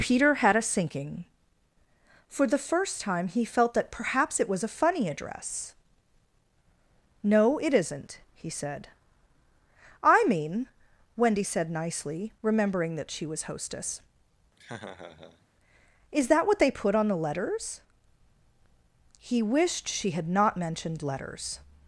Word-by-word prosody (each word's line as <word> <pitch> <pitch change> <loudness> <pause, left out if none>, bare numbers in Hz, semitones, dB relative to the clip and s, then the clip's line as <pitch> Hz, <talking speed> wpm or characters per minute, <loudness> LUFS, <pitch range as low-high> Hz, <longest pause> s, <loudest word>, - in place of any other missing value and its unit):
Peter 285 +4 +5
had 210 -6 +5
a 225 - +5
sinking. 165 -4 -3 1.0
For 280 -2 +1
the 285 - +2
first 335 +8 -1
time 180 -2 -2
he 235 +5 -1
felt 235 +1 +2
that - - 0
perhaps 270 +5 0
it - - 0
was 195 0 -2
a 225 - -5
funny 335 +3 +2
address. - - -7 1.5
"No, 215 +6 +5
it 320 - -1
isn't," 150 - -1
he 165 - -12
said. 145 -3 -8 1.1
"I 415 - +8
mean," 180 - -1 0.5
Wendy 225 -3 +3
said 165 -3 -2
nicely, 165 +4 -6
remembering 200 -7 0
that 140 - -8
she 170 - -6
was 155 0 -5
hostess, - - -7 2.1
"is 290 -4 +1
that 320 +3 +5
what 420 -2 +3
they 290 -4 +6
put 205 -2 0
on 215 -1 +3
the 170 -5 -1
letters?" 405 - -4 1.4
He 240 -2 -1
wished 315 +10 +1
she 200 -4 -1
had 170 0 -5
not 205 +3 +4
mentioned 165 -2 -6
letters. 135 - -7
210 Hz, 130 wpm, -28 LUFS, 165-265 Hz, 2.1 s, I